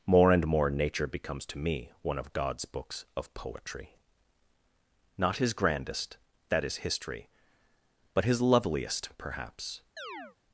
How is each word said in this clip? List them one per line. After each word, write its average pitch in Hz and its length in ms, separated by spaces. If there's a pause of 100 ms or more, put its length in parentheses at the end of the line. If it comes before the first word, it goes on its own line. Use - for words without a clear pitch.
More 92 240
and 87 160
more 78 240
nature 73 360
becomes 73 400
to - 120
me 71 320 (100)
one 73 160
of - 160
God's 67 320
books - 400 (100)
of - 180
poetry - 640 (1200)
not 92 200
his 120 160
grandest 76 640 (320)
that 80 160
is 67 120
history - 500 (880)
but - 120
his 120 160
loveliest, 113 680 (100)
perhaps. - 680 (720)